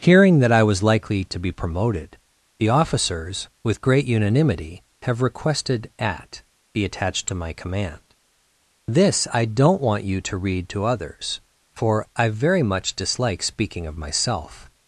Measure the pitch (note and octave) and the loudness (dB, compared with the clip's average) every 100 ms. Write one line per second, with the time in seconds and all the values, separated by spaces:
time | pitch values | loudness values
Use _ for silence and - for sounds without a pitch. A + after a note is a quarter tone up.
0 | - F#3 G3 D#3+ A#2+ A2+ G#2+ F#2+ G#2+ A2 | 8 8 8 6 6 6 4 4 4 2
1 | - G2+ F#2 F#2 F2+ - F2+ E2 A#2 F#2 | 0 -4 -4 -6 -6 -4 -6 -2 -2 -4
2 | D2 - _ _ _ _ G#2+ C3 D#3+ C#3+ | -8 -20 _ _ _ _ 0 2 0 -2
3 | - E2+ E2 G2 - _ A2+ G#2 C3 C3+ | -4 -6 -8 -12 -14 _ -4 -2 2 2
4 | C#3+ A2+ G#2 A#2+ D#3 F#2 D#2 F2+ _ _ | 2 0 2 2 2 0 -8 -16 _ _
5 | - A#2 B2+ - D#3 D3 - A#2+ - - | -6 -2 -2 -2 -4 -2 -2 -4 -4 -4
6 | G#2+ - - - _ _ _ A2 F#2+ - | -4 -4 -14 -20 _ _ _ -4 -4 -2
7 | F#2+ - - F#2 E2 D#2 F#2 F#2+ F#2 D2+ | -4 -4 -6 -6 -8 -10 -6 -6 -6 -10
8 | _ _ _ _ _ _ _ _ - B2+ | _ _ _ _ _ _ _ _ -2 4
9 | G3 - - B2 A2+ G#2+ C#3+ F#3+ B2+ G#2 | 4 2 -2 -2 0 2 2 4 0 0
10 | G2+ F#2+ - F#2+ F#2+ F#2 F2 G2+ G#2+ B2 | -2 -4 -4 -4 -2 -4 -4 -4 -4 -4
11 | D2+ - - - _ _ _ - A2+ G#2+ | -8 -12 -12 -12 _ _ _ -4 0 0
12 | - - A#2 G#2+ D3 F#3+ A2+ F#2 - - | -2 -2 -2 0 0 2 0 -2 -4 -6
13 | F#2+ - B2 A2 - - G#2+ F#2 E2 D#2+ | -6 -2 -2 -4 -8 -4 -4 -4 -10 -10
14 | D2+ - - G2+ - - - _ | -6 -4 -2 -4 -8 -20 -20 _